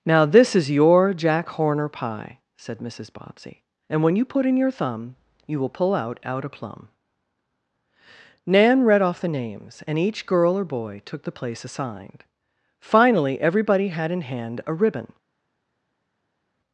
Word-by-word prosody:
"Now 160 -2 +4
this 230 +10 +6
is 160 -7 +1
your 175 +7 +5
Jack 165 -1 -1
Horner 150 -2 -2
pie," 115 -3 -10 0.2
said 115 - -13
Missus 115 -2 -13
Bobbsey, - - -20 0.3
"and 155 0 -2
when 165 +2 +2
you 240 +5 0
put 270 0 -2
in 260 0 +2
your 265 0 +1
thumb 120 - -7 0.3
you 150 0 -6
will 130 -1 -3
pull 185 +6 -2
out 120 -11 -5
out 130 +1 -7
a 145 - -8
plum." 135 - -16 1.5
Nan 215 +8 +5
read 205 -5 +4
off 180 -1 -2
the 180 - -4
names, 115 - -9
and 155 0 -4
each 205 +6 -3
girl 180 0 +2
or 200 - -3
boy 115 - -9
took 155 -2 -13
the 175 - -10
place 120 -1 -9
assigned. 120 -7 -11 0.6
Finally 205 - +3
everybody 200 +3 +1
had 160 -1 -5
in 180 0 -4
hand 120 -5 -9
a 155 - -5
ribbon. 220 +7 -2
160 Hz, 160 wpm, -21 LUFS, 130-195 Hz, 1.5 s, this